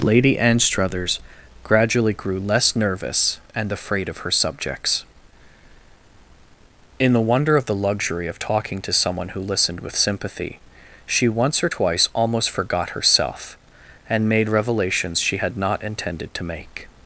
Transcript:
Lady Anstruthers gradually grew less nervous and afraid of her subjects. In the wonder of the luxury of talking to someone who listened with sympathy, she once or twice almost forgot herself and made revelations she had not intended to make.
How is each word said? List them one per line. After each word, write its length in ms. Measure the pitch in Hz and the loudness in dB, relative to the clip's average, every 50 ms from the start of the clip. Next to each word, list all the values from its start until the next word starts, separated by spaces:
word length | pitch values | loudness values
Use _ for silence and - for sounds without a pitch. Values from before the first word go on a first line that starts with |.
| - | 4
Lady 360 | 107 107 123 123 135 - - | 6 6 6 6 4 2 4
Anstruthers 800 | 117 117 117 117 - - - - 95 92 92 92 90 87 - - - - - - - - - - - | 4 4 4 4 2 0 2 0 0 0 -2 -4 -4 -4 -4 -6 -8 -18 -20 -20 -20 -20 -20 -20 0
gradually 500 | - 107 110 113 113 - 123 113 110 101 | 2 4 4 4 4 2 2 2 2 0
grew 280 | - - 98 92 95 | -2 -4 -4 -4 -4
less 340 | 98 101 104 120 - - - | 0 0 0 2 2 0 0
nervous 640 | 113 107 101 92 92 - 64 - - - - - - - - - | 0 0 0 -2 -4 -6 -4 -2 -2 -2 -2 -4 -6 -16 -10 -6
and 160 | 113 107 101 | -6 -4 -4
afraid 380 | 101 - - - 104 98 92 87 | -6 -6 -4 -4 -2 -2 -2 -6
of 100 | 82 - | -8 -8
her 120 | - 92 | -4 -2
subjects. 720 | - - - 80 69 - - 73 67 - - - - - - - - - - - - - - - - - - - - - - - - _ _ - - - - - - - - - - _ - - - - - - - - | 0 0 0 -2 -2 -4 -6 -6 -6 -4 -2 -2 -2 -2 -6 -10 -20 -20 -20 -20 -20 -20 -20 -20 -20 -20 -20 -20 -20 -20 -20 -20 -20 _ _ -20 -20 -20 -20 -20 -20 -20 -20 -20 -20 _ -20 -20 -20 -20 -20 -20 -2 0
In 140 | 131 127 123 | 4 4 4
the 80 | 117 | 4
wonder 340 | 113 110 120 131 147 156 151 | 4 4 2 2 4 4 2
of 100 | 143 127 | 2 2
the 100 | - 104 | 0 -2
luxury 520 | 98 101 98 104 98 - - 87 87 87 | 0 2 0 0 0 -2 -4 -4 -4 -4
of 120 | 82 85 - | -6 -6 -6
talking 420 | - - 110 107 107 - 98 95 | -4 -2 -2 -2 -2 -4 -8 -8
to 120 | - - 90 | -4 -2 -2
someone 360 | - - 92 90 90 90 92 | 0 0 0 -2 -4 -6 -6
who 120 | - 98 | -6 -6
listened 380 | 95 101 98 92 - - 87 87 | -4 -2 0 0 0 -2 -2 -8
with 160 | - - - | -10 -6 -2
sympathy, 640 | - - 107 101 95 - 98 - - 85 - - - - - - - - - - - - | 0 0 0 0 -2 -4 -8 -6 -6 -8 -8 -8 -14 -20 -20 -20 -20 -20 -20 -20 -20 -8
she 220 | - - - 127 | -4 0 2 2
once 360 | 117 110 113 120 143 151 - - | 2 4 2 0 2 2 0 0
or 60 | |
twice 420 | 170 - - 101 87 85 87 - - - | -2 0 2 0 2 2 2 0 0 2
almost 360 | 113 113 113 113 117 - - | 0 0 2 2 0 -2 -2
forgot 400 | - - 95 101 - 90 87 - | -4 -4 -2 -2 -2 -2 -2 -4
herself 680 | - - - - - - 80 60 55 - - - - - - - - - - - - - _ - | -6 0 2 4 4 4 2 -2 -4 -8 -14 -16 -18 -20 -20 -20 -20 -20 -20 -20 -20 -20 _ -2
and 200 | 113 110 110 110 | 0 2 4 4
made 200 | 110 110 110 107 | 4 4 4 4
revelations 720 | 110 110 107 120 117 110 92 95 - - - 87 85 - | 2 2 2 2 0 0 2 0 0 -2 -2 -2 -4 -2
she 160 | - - 101 | -2 -2 -2
had 220 | 95 - 92 - | -2 -2 -4 -2
not 260 | 95 98 95 104 - | -2 -2 -2 -2 -2
intended 500 | - 107 107 - - - 87 80 - - _ | -4 -6 -8 -6 -6 -6 -6 -6 -8 -10 _
to 80 | - | -8
make. 460 | 87 85 82 85 - - - - - - - - - | -6 -6 -6 -8 -10 -12 -14 -16 -16 -16 -20 -20 -20